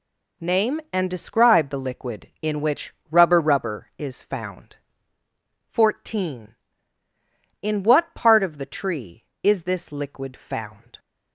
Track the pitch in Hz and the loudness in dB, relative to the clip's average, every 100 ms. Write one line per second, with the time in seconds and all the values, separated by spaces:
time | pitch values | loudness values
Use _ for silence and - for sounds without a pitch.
0 | _ _ _ _ 170 185 220 311 - 185 | _ _ _ _ -2 0 0 -4 -4 -4
1 | 185 175 - 220 240 185 143 139 131 127 | -2 -4 -4 2 4 4 2 -4 -6 -6
2 | 123 107 - _ 156 151 151 - - _ | -8 -8 -14 _ -6 -2 -2 -4 -10 _
3 | _ 160 170 170 151 139 113 104 _ - | _ 4 6 4 4 0 0 -8 _ -10
4 | 143 - - 123 104 92 - - _ _ | -8 -8 -8 -8 -8 -14 -20 -20 _ _
5 | _ _ _ _ _ _ _ - 220 - | _ _ _ _ _ _ _ 2 2 2
6 | - 220 180 123 107 _ _ _ _ _ | -6 -4 -4 -6 -14 _ _ _ _ _
7 | _ _ _ _ _ _ 208 208 190 277 | _ _ _ _ _ _ -4 -2 4 4
8 | - - 233 220 190 147 139 - 196 165 | 2 0 4 4 2 -6 -10 -6 -4 -4
9 | 95 85 _ _ 202 196 170 185 - 147 | -8 -16 _ _ 0 0 -2 -4 -4 -6
10 | 143 - 135 127 - 123 107 104 _ - | -8 -8 -10 -10 -8 -8 -8 -16 _ -20
11 | _ _ _ | _ _ _